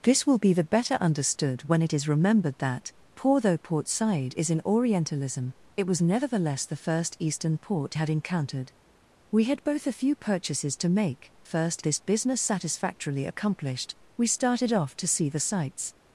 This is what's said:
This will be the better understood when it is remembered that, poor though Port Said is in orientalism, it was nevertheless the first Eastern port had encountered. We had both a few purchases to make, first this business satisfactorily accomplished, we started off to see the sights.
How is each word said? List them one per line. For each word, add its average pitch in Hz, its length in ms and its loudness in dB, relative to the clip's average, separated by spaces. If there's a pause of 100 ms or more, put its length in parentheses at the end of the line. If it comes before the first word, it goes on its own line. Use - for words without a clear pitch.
This 254 220 4
will 269 140 6
be 196 140 6
the 170 100 4
better 233 320 2
understood 147 680 0
when 165 180 2
it 160 100 0
is 147 140 0
remembered 160 500 2
that, 131 340 -4 (220)
poor 269 260 2
though 196 200 2
Port 151 280 -2
Said 160 480 0
is 165 140 -2
in 160 160 0
orientalism, 156 880 0 (240)
it 196 80 0
was 180 160 0
nevertheless 180 640 0
the 156 100 -8
first 165 440 -2
Eastern 160 400 -2
port 156 360 -4
had 156 160 -2
encountered. 151 640 -4 (580)
We 220 140 4
had 277 180 -2
both 294 240 -2
a 262 120 -2
few 269 180 0
purchases 160 600 -4
to 180 100 0
make, 180 540 0
first 165 400 -2
this 151 180 0
business 226 400 0
satisfactorily 156 840 -4
accomplished, 147 680 -4 (220)
we 233 100 2
started 247 460 0
off 160 240 0
to 180 100 -6
see 156 220 0
the 147 120 -2
sights. - 520 -4 (220)